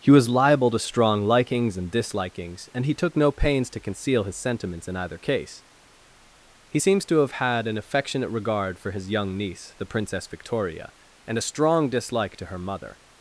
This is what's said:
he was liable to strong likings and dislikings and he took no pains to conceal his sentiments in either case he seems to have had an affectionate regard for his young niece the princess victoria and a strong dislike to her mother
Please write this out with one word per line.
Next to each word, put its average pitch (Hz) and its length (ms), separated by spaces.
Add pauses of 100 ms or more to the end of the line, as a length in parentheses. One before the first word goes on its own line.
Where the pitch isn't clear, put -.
he - 80
was 139 200
liable 127 420
to 113 80
strong 107 460
likings 120 520
and 90 140
dislikings 92 800
and 127 140
he 151 80
took 170 200
no 147 160
pains 139 380
to - 100
conceal 110 440
his 95 120
sentiments 95 520
in 90 80
either 87 240
case 113 420 (1040)
he 151 120
seems 196 260
to 165 140
have 143 160
had 120 340
an 107 100
affectionate 131 520
regard 101 500
for 98 120
his 95 180
young 101 260
niece 95 420
the - 80
princess 98 400
victoria 98 680 (340)
and 113 100
a 110 40
strong 156 500
dislike 117 480
to - 100
her 92 120
mother 92 400 (220)